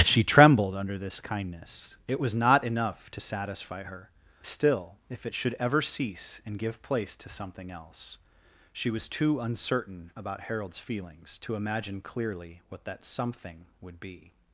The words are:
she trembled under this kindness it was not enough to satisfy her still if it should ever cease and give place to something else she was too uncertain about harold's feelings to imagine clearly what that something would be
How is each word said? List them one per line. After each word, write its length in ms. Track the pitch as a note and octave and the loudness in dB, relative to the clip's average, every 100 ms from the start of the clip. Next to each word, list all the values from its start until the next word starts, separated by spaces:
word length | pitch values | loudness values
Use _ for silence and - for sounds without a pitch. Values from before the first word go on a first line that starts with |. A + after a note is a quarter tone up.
she 180 | - A#2+ | 6 4
trembled 520 | G#2+ - D3+ B2 G2 | 8 12 12 10 4
under 220 | G2 G2 G2 | -2 -4 -4
this 220 | F#2+ - | -6 -8
kindness 760 | - G#2 F#2 E2+ D#2+ - - - - | -6 -6 -6 -10 -10 -10 -10 -12 -6
it 120 | C3+ | -2
was 140 | C3 | 0
not 300 | A2 A#2+ C#3 | 4 6 6
enough 480 | A#2 A#2 A2+ - - | 6 0 -2 -4 -14
to 100 | - | -10
satisfy 640 | - G#2 G2+ F#2+ - F#2 | -6 -4 -4 -6 -8 -10
her 260 | F#2 F#2 F#2+ - - _ | -10 -14 -16 -20 -20 _
still 520 | - - D3 A#2 D2+ - _ | -10 2 4 4 -2 -18 _
if 160 | B2 A#2 | -10 -8
it 80 | |
should 240 | - B2+ A#2 | -4 -4 -2
ever 220 | B2 D3 | 2 2
cease 580 | - - B2+ F#2 - - - | 0 -2 -4 -4 -10 -10 -10
and 120 | G#2 | -4
give 240 | A2+ A2 | -4 -6
place 360 | - B2+ G2 - | -4 -2 -2 -10
to 100 | - | -12
something 420 | - G2 F#2 F#2 | -10 -10 -12 -12
else 480 | F2 D#2+ - - - _ _ _ _ _ | -14 -14 -12 -10 -12 _ _ _ _ _
she 180 | - B2 | -6 -2
was 200 | A2 - | -2 -4
too 320 | - D3+ C#3+ | 0 2 2
uncertain 680 | A#2 A#2 - B2+ G2+ F#2 E2+ - | -2 -4 -2 -2 -2 -14 -14 -12
about 260 | G2 G2 | -10 -10
harold's 360 | - A2 G2 - | -6 -6 -6 -12
feelings 600 | - G#2+ G2+ D#2+ F2 - | -8 -8 -8 -16 -14 -12
to 140 | - | -6
imagine 460 | G#2+ G#2 A2 G2+ G2 | -4 -2 -4 -4 -10
clearly 640 | - B2 A2+ F#2 E2+ F2 _ | -8 -6 -4 -6 -12 -18 _
what 160 | F#2 - | -14 -12
that 180 | F#2 | -10
something 600 | - - A#2+ A#2 F2+ E2 F2 _ | -6 -4 -4 -6 -14 -16 -20 _
would 180 | F2+ F2 | -18 -14
be 320 | F#2+ F2+ E2+ _ _ | -14 -14 -20 _ _